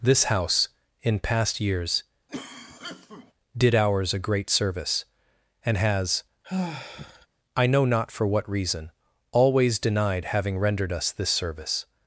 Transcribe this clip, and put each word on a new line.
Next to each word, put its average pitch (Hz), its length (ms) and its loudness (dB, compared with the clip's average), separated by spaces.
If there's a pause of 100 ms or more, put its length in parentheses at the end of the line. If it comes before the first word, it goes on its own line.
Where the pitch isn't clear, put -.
This 131 220 4
house, 92 420 0 (360)
in 110 160 2
past - 400 -2
years, 92 440 -2 (1500)
did 120 180 4
ours 101 400 2
a 101 60 -2
great 101 300 -2
service, 90 560 -2 (600)
and 113 120 2
has, 98 480 0 (1300)
I 123 100 4
know 139 160 4
not 120 260 2
for - 160 -2
what 101 240 0
reason, 87 420 -4 (400)
always 127 480 4
denied 104 480 0
having 98 320 -2
rendered 98 340 0
us 80 180 -4
this - 200 -4
service." - 560 -4 (200)